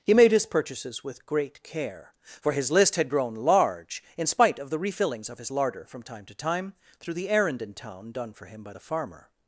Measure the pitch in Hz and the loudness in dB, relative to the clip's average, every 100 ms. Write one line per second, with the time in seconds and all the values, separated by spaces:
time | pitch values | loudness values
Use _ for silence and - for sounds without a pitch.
0 | - 226 233 214 - 170 - 131 127 113 | 6 8 8 8 2 -2 -2 -10 -10 -10
1 | 139 - - 151 139 - - 156 127 90 | -12 -12 -4 -2 -2 -10 -12 -8 -8 -10
2 | - _ - - 147 139 127 170 190 - | -20 _ -20 -2 -2 0 2 4 4 2
3 | 143 139 123 110 131 196 127 87 85 - | 0 0 -2 -2 4 4 4 0 -12 -16
4 | _ - 160 - 226 135 139 151 196 - | _ -6 -4 4 2 2 -6 -4 -4 -2
5 | 190 113 110 120 117 135 135 - - 127 | -2 -2 -10 -12 -6 -2 -2 -2 -14 -16
6 | 117 113 98 - 151 175 190 - _ _ | -14 -14 -14 -8 -4 -4 -4 -14 _ _
7 | - 170 196 214 190 127 104 98 117 92 | -8 -6 0 2 2 -2 -8 -10 -14 -12
8 | 113 120 117 107 92 110 104 98 - 160 | -10 -8 -8 -10 -16 -14 -14 -16 -6 -6
9 | 123 78 - _ | -6 -12 -20 _